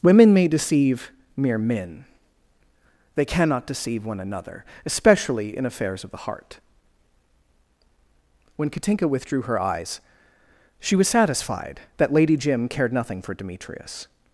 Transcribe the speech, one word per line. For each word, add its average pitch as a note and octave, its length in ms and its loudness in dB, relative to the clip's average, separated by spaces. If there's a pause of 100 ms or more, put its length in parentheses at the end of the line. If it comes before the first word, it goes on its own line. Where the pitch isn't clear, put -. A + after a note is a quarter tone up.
Women G#3 300 10
may F#3 140 4
deceive C#3+ 640 0 (260)
mere B2+ 220 0
men; A2 460 -4 (1080)
they C#3+ 120 0
cannot D3+ 420 0
deceive A#2+ 400 -8
one G#2+ 140 -8
another, F#2+ 440 -10 (220)
especially B2+ 680 2
in C3 100 -4
affairs G2 380 -6
of F#2 80 -16
the - 120 -16
heart. - 360 -12 (2000)
When D3+ 140 -4
Katinka G3 380 -2
withdrew C3+ 340 -2
her A#2 180 -2
eyes F2 400 -6 (840)
she - 140 0
was F#3+ 140 2
satisfied D#3+ 720 -2 (160)
that C#3 160 2
Lady D#3 240 4
Jim B2 320 -2
cared B2 240 -2
nothing G#2 280 -4
for G2 120 -10
Demetrius. - 720 -14 (260)